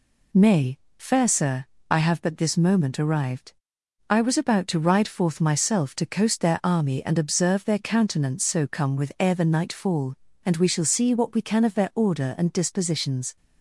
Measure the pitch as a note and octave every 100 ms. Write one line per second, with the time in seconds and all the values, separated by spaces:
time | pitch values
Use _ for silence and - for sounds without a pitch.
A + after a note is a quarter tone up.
0 | _ _ _ F#3+ G#3+ F3 B2+ C3+ _ _
1 | - C4 B3 - C#3+ C3 - - _ D#3+
2 | D#3+ E3 E3+ D#3+ D#3+ - F3 G3 C3+ B2+
3 | D3+ D#3 C3 B2+ - _ _ _ _ _
4 | _ G#3+ A#3 C#4+ C#4+ G#3 - E3 D#3+ F#3+
5 | G#3+ - F3 - D#3 D3 - G#3+ C#3 -
6 | E3 F3 A3 - E3+ E3 F3+ F3 C#3 C3
7 | - E3 D3 - F3+ G3 - G#3 - A3+
8 | G#3+ D#3+ C#3 D3+ - E3+ C#3+ - C#3 C#3
9 | C#3+ - F#3 F3+ E3 D#3+ F3+ - G3+ E3
10 | C3 C3+ - - F#3+ E3 F3+ - D#3 -
11 | B3 A#3+ A3+ A3+ - A3 A3+ G#3+ F#3+ -
12 | G#3+ D3+ C3 D3 F3 F#3+ E3 - F3 D#3
13 | C#3+ C3 B2+ - _ _